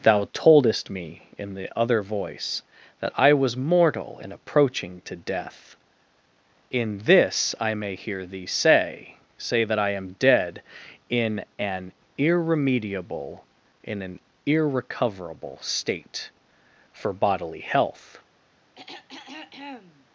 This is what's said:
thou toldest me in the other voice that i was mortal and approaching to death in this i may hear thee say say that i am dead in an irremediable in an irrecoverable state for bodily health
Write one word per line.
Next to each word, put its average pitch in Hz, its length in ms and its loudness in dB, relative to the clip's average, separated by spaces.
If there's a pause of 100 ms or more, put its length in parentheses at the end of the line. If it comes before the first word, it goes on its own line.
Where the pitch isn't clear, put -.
thou 104 300 6
toldest 143 560 6
me 87 320 -10 (160)
in 101 160 -8
the 95 140 -10 (100)
other 117 240 2
voice 98 640 -6 (380)
that - 160 -4
i 143 160 6
was 131 240 2
mortal 151 640 0
and 98 100 -12
approaching 92 720 0
to 92 120 -10
death 85 580 -8 (960)
in 110 340 -2
this 147 560 4
i 110 140 0
may 101 220 -6
hear 95 280 -6
thee 92 220 -10
say 104 720 2 (200)
say 117 280 -2
that 107 140 0
i 101 120 0
am 95 300 -6
dead 101 400 2 (480)
in 113 320 0 (180)
an 92 320 -6 (260)
irremediable 127 1300 -2 (400)
in 101 200 -6
an 92 160 -12 (280)
irrecoverable 110 1160 -2
state - 680 -8 (600)
for 104 200 -4
bodily 90 520 -2
health - 520 0 (2000)